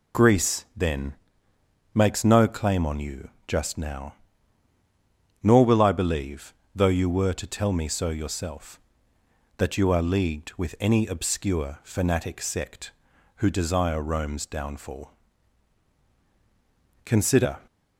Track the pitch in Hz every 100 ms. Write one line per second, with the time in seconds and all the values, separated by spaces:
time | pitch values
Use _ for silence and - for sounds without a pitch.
0 | _ - 117 98 - - - - 87 71
1 | 69 69 _ _ _ _ _ _ _ 107
2 | 104 - 107 113 110 - 104 95 78 73
3 | 71 67 - _ - 85 - - 78 69
4 | 69 - _ _ _ _ _ _ _ _
5 | _ _ _ _ 101 123 117 113 104 90
6 | 90 78 69 71 - _ _ 92 95 92
7 | 92 90 95 87 - - 104 90 78 -
8 | 87 78 76 - 87 73 - - _ _
9 | _ _ _ _ _ - 90 - 95 87
10 | 85 98 87 76 - - 85 - 101 113
11 | 107 87 - - 98 87 71 71 - -
12 | 90 85 95 - - - 73 - - _
13 | _ _ _ _ 101 90 82 90 87 78
14 | 76 80 73 73 - 80 71 71 - 67
15 | 73 _ _ _ _ _ _ _ _ _
16 | _ _ _ _ _ _ _ _ _ _
17 | - 110 - 131 78 69 _ _ _